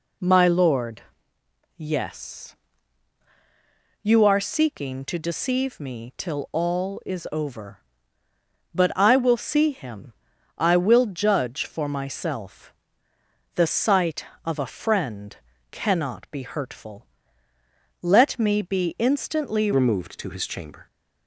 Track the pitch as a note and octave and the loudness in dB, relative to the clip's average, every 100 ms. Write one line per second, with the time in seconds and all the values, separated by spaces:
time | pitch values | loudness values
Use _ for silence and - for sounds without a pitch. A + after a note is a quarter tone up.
0 | _ _ F3+ F#3 F3+ F3 F3 C3+ A#2+ A2 | _ _ 4 6 6 6 4 4 -2 -8
1 | - _ _ _ _ _ _ _ D3+ D3 | -20 _ _ _ _ _ _ _ -4 -4
2 | F#2+ - - - - _ _ _ _ _ | -4 -10 -16 -16 -20 _ _ _ _ _
3 | _ _ _ _ _ _ _ _ _ _ | _ _ _ _ _ _ _ _ _ _
4 | G#3 A3+ G#3 G3 - - D#4 - C3+ C3 | 2 6 6 4 0 0 0 0 -6 -6
5 | C3+ E3+ E3+ - - B3+ C4 - C#3 A#2+ | -6 -4 -4 -4 -4 -2 -4 -6 -8 -8
6 | A#2+ - - D3 - E3 F3 F3 F#3+ G3 | -10 -10 -6 -6 -4 -2 -2 -2 -4 -6
7 | - F3+ - D#3 D3 B2 G2+ G2+ _ _ | -6 -8 -4 -4 -4 -8 -14 -16 _ _
8 | _ _ _ _ _ _ _ E3 F3+ - | _ _ _ _ _ _ _ 0 0 4
9 | G3+ C4 B3 A#3 - D4 D#4 C4 B2+ G#2 | 4 6 4 0 0 0 0 -2 -10 -10
10 | A2+ _ _ _ _ - E3 F3+ F3+ A#3+ | -14 _ _ _ _ -2 2 4 6 4
11 | A#3 F3+ G#3 F#3+ B2 C3 - - D3 C#3+ | 4 0 0 2 0 -6 -8 -4 -4 -4
12 | C#3 - E3+ B2+ G2 - - _ _ _ | -6 -6 -6 -6 -8 -16 -20 _ _ _
13 | _ _ _ _ _ - E3 - - F#3+ | _ _ _ _ _ 0 0 0 2 2
14 | E3+ - - - - D3+ C3 - - G#3 | 2 -4 -14 -10 -6 -4 -6 -4 0 0
15 | C3+ G2+ G2+ - _ _ _ - G#3+ F3+ | 0 -8 -12 -16 _ _ _ -6 0 0
16 | C#3+ G#2+ - C#3+ B2 D#3 C3 - A2 G#2 | 0 -6 -10 -10 -6 -6 -6 -10 -14 -16
17 | _ _ _ _ _ _ _ _ _ _ | _ _ _ _ _ _ _ _ _ _
18 | F3 G3 C#4 - G#3 G#3 F#3+ F#3+ F3+ - | 4 4 4 0 0 0 -2 -2 -2 0
19 | A#3+ C#4+ - D#4 D4 G#3+ G#3+ C#3 B2+ G2 | 0 0 -2 -6 -2 -2 2 2 2 2
20 | E2+ - F#2+ E2+ - - D#2 - - _ | -4 -10 -10 -8 -8 -8 -10 -14 -20 _
21 | _ _ | _ _